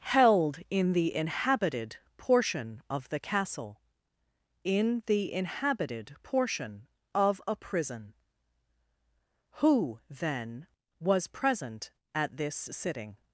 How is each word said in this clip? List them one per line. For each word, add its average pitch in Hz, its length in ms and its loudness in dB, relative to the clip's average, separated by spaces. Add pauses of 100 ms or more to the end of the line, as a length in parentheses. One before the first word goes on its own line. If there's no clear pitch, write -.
Held 196 580 6 (100)
in 185 220 2
the 170 240 2
inhabited 160 800 -2 (200)
portion 143 720 0
of 139 200 -4
the 151 100 -2
castle, 151 600 -6 (840)
in 220 420 0
the 208 260 0
inhabited 180 920 -4
portion 127 640 -4 (260)
of 196 320 2
a 208 100 -2
prison! 117 580 -4 (1500)
Who, 214 400 4 (100)
then, 131 560 -6 (340)
was 185 280 0
present 139 640 -4 (240)
at 151 220 -2
this 147 180 -4
sitting? 107 640 -8 (140)